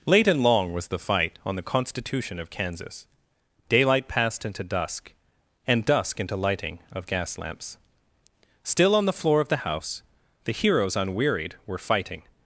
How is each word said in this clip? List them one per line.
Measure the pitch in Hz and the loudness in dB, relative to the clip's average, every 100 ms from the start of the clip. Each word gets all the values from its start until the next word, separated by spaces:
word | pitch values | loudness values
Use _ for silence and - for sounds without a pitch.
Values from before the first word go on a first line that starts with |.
| - | 6
Late | 196 214 | 6 6
and | 156 | 4
long | 120 113 90 | 4 4 2
was | 87 - | -4 -4
the | 90 | -6
fight | - 98 82 - | 0 0 0 -4
on | 98 92 | -6 -6
the | - | -2
Constitution | 127 127 - - 135 - 87 | -2 -2 -8 -6 -6 -4 -8
of | 82 | -10
Kansas; | - 92 82 - - - _ _ _ _ _ _ | -6 -6 -6 -12 -14 -20 _ _ _ _ _ _
Daylight | 117 135 135 - | 4 6 2 0
passed | - 113 - | -2 -2 -2
into | 110 95 | -8 -8
dusk, | 90 95 80 - - _ _ _ _ _ - | -4 -4 -4 -8 -14 _ _ _ _ _ 0
and | 120 | 2
dusk | 113 143 92 - | 4 2 0 -6
into | 95 | -4
lighting | 98 98 98 80 85 _ | -2 0 -2 -6 -10 _
of | 92 | -12
gas | 90 92 85 - | -4 -4 -4 -8
lamps; | 82 - - - _ _ _ _ _ _ _ _ | -10 -10 -14 -18 _ _ _ _ _ _ _ _
Still | - - 185 | -4 4 4
on | 208 | 4
the | 196 | 2
floor | - 160 151 | 0 2 2
of | 147 | 2
the | 147 | -2
house | - 78 - - _ _ _ _ | -2 -6 -6 -12 _ _ _ _
the | - | -6
heroes | 110 214 160 95 | 0 2 2 0
unwearied | 101 95 95 143 95 85 - - | -2 -2 0 0 -2 -6 -12 -10
were | 92 | -10
fighting. | - 107 92 82 _ _ | 0 0 0 -12 _ _